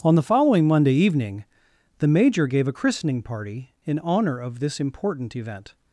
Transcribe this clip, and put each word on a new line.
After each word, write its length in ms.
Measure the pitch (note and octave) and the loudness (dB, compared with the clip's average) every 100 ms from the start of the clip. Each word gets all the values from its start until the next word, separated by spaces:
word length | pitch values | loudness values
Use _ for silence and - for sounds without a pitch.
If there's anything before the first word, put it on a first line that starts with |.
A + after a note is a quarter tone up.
On 120 | E3 | 6
the 80 | E3 | 4
following 440 | - A#3+ D4 G3 D#3 | 4 2 4 4 4
Monday 280 | D#3 C#3+ | 4 4
evening 500 | C3+ G3+ D3+ G#2+ G2+ - _ _ _ _ _ | 4 2 0 -4 -8 -16 _ _ _ _ _
the 80 | D3+ | 2
major 400 | D#3 C4+ G3+ C#3 | 4 2 2 0
gave 200 | C#3 C3+ | 0 -2
a 60 | |
christening 500 | C3 C4+ A#3 D#3 B2 | -2 -2 -2 -4 -4
party 540 | A2 A2+ G#2 A2+ C3 _ | -6 -10 -10 -12 -14 _
in 140 | - D3+ | -6 -4
honor 400 | E3 F#3 G3+ B2 | -2 0 0 -4
of 220 | B2 A#2+ | -8 -6
this 180 | C#3+ - | -8 -4
important 560 | C#3 - G3+ D3 A#2+ | -6 -4 -6 -6 -8
event. 400 | B2+ A2 G2+ G2+ _ _ | -8 -10 -12 -16 _ _